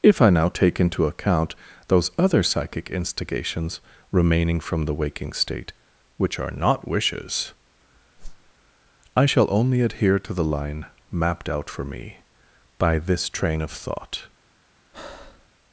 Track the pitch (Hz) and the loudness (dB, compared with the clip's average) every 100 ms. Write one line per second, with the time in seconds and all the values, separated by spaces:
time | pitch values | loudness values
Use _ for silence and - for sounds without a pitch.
0 | 208 - 113 87 85 - 92 - 87 - | 6 8 6 6 2 4 2 4 0 2
1 | 76 - 104 82 80 - - - - 92 | -2 0 0 0 0 -6 -20 -20 2 2
2 | 82 - 190 120 87 - 71 - - 90 | 2 0 2 4 2 -2 -4 -8 -6 -6
3 | 85 - 85 60 - - 80 - _ - | -6 -6 -6 -6 -4 -4 -6 -8 _ -20
4 | _ 92 85 82 85 85 - 82 76 76 | _ 2 4 4 2 0 -2 -2 -2 -2
5 | 76 - 76 - - - - _ _ _ | -4 -4 -10 -4 -4 -4 -10 _ _ _
6 | _ - 92 - 69 76 87 135 - 85 | _ -2 -2 -2 -6 -2 0 0 -2 -2
7 | - - - - - _ _ _ _ _ | -2 -6 -8 -8 -8 _ _ _ _ _
8 | _ _ - - _ _ _ _ _ _ | _ _ -14 -14 _ _ _ _ _ _
9 | _ - 139 135 - 104 127 123 117 - | _ 0 2 4 2 2 2 2 0 2
10 | 101 98 - 90 78 73 73 76 80 _ | 2 2 -2 -2 -2 -2 -4 -8 -12 _
11 | _ 87 85 85 - 73 - - 69 64 | _ -2 -2 -2 -4 -6 -6 -10 -8 -10
12 | 57 - _ _ _ _ _ _ 85 80 | -14 -18 _ _ _ _ _ _ 0 0
13 | 85 90 - - 87 80 78 - - - | 0 -2 -2 -4 -2 -2 -6 -8 -10 -10
14 | - - - _ _ _ _ _ _ - | -10 -14 -14 _ _ _ _ _ _ -20
15 | - - - - _ _ _ | -18 -18 -20 -20 _ _ _